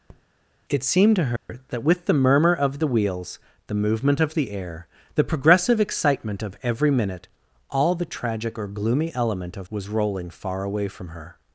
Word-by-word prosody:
It 140 Hz, -2 st, 0 dB
seemed 200 Hz, +9 st, +5 dB
to 175 Hz, -6 st, +1 dB
her 120 Hz, +1 st, -6 dB
that 120 Hz, -2 st, -4 dB
with 175 Hz, +3 st, +2 dB
the -, -, +3 dB
murmur 140 Hz, +5 st, +5 dB
of 140 Hz, -3 st, -1 dB
the 155 Hz, -, +1 dB
wheels, 100 Hz, -8 st, -1 dB, 0.3 s
the -, -, -5 dB
movement 110 Hz, +8 st, +1 dB
of 160 Hz, -1 st, +1 dB
the 145 Hz, -9 st, -1 dB
air, 90 Hz, -4 st, -8 dB, 0.3 s
the 150 Hz, -, +4 dB
progressive 175 Hz, -, +5 dB
excitement 140 Hz, -, 0 dB
of 105 Hz, -1 st, -7 dB
every 125 Hz, +5 st, +1 dB
minute, 95 Hz, -9 st, -1 dB, 0.4 s
all 145 Hz, +6 st, +2 dB
the 175 Hz, -, -3 dB
tragic 115 Hz, -6 st, -5 dB
or 105 Hz, -2 st, -5 dB
gloomy 115 Hz, +11 st, -1 dB
element 100 Hz, -7 st, -3 dB
of 95 Hz, -2 st, -10 dB
was 105 Hz, -2 st, -6 dB
rolling 105 Hz, -4 st, -2 dB
far 95 Hz, +2 st, -6 dB
away 100 Hz, 0 st, -2 dB
from 90 Hz, -, -12 dB
her. 85 Hz, +1 st, -14 dB
115 Hz, 180 wpm, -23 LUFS, 100-150 Hz, 0.4 s, seemed